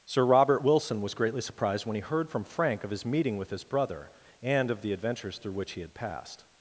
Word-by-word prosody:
Sir 130 -2 +3
Robert 135 +3 +7
Wilson 140 -6 +3
was 100 - -4
greatly 115 +1 0
surprised 100 -1 -2
when 110 -1 -3
he 105 - -3
heard 160 +8 -2
from 110 -10 -4
Frank 155 -11 0
of 105 - -7
his 105 +1 -5
meeting 130 -3 +1
with 95 -1 -7
his 100 - -7
brother, 135 -1 -2 0.3
and 130 0 +2
of 110 -4 -3
the 105 -1 -2
adventures 115 0 -4
through 105 -4 -8
which 95 -1 -5
he 90 - -9
had 85 0 -13
passed. - - -9
115 Hz, 235 wpm, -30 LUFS, 100-135 Hz, 0.3 s, Robert